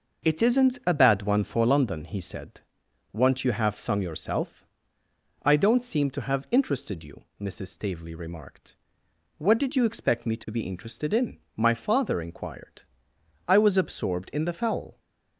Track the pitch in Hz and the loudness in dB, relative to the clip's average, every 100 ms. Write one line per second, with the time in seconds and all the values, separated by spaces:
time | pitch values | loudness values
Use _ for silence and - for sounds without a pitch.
0 | _ _ 160 156 233 254 262 254 - 147 | _ _ -2 2 2 4 2 2 -2 4
1 | 127 101 98 104 101 117 113 143 113 82 | 6 6 2 0 2 0 2 2 2 -2
2 | 80 101 - 73 76 - _ _ _ _ | -4 -4 -4 -6 -10 -18 _ _ _ _
3 | _ 107 127 131 127 104 110 - - 104 | _ 0 2 2 -2 0 0 -2 -2 -2
4 | 90 78 - 98 180 - _ _ _ _ | -2 -6 -4 -4 -4 -10 _ _ _ _
5 | _ _ _ _ 143 147 196 247 - 151 | _ _ _ _ 2 4 4 2 2 0
6 | 143 139 110 135 - 254 - 139 - 85 | 0 -2 -2 -4 2 2 2 -2 -2 -8
7 | 76 - _ _ 101 - 92 - 104 85 | -8 -16 _ _ -6 -2 -4 -2 -4 -4
8 | 82 82 85 85 71 - - _ _ _ | -8 -8 -8 -8 -12 -18 -20 _ _ _
9 | _ _ _ _ 160 226 262 262 233 - | _ _ _ _ 2 2 2 2 0 0
10 | - 120 113 113 - 110 92 90 117 - | -2 0 -2 -4 -4 -4 -4 -6 -8 -4
11 | 151 214 262 - _ - 117 117 - 240 | 0 0 -2 -6 _ 0 0 0 0 0
12 | 233 92 85 - 85 - - - _ _ | 0 -2 -4 -8 -10 -10 -16 -20 _ _
13 | _ _ _ _ - 202 214 185 175 - | _ _ _ _ 2 4 4 2 0 -2
14 | 104 90 - 147 160 170 233 135 69 _ | -2 -2 -4 -4 -4 -2 -2 -4 -6 _
15 | _ _ _ | _ _ _